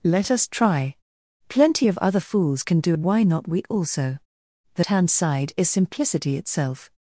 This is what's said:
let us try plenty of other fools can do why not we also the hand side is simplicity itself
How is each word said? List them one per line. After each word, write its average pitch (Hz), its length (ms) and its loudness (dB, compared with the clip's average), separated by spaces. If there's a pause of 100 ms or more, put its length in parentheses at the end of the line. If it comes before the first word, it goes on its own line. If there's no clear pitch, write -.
let 185 280 0
us 233 160 0
try 143 480 0 (520)
plenty 302 400 2
of 190 120 2
other 190 240 0
fools 151 420 0
can 170 160 2
do 165 180 2
why 196 260 2
not 165 240 0
we 170 220 -2
also 143 480 -4 (580)
the 175 100 0
hand 185 260 2
side 143 460 0
is 180 120 0
simplicity 175 680 -2
itself - 520 -6 (180)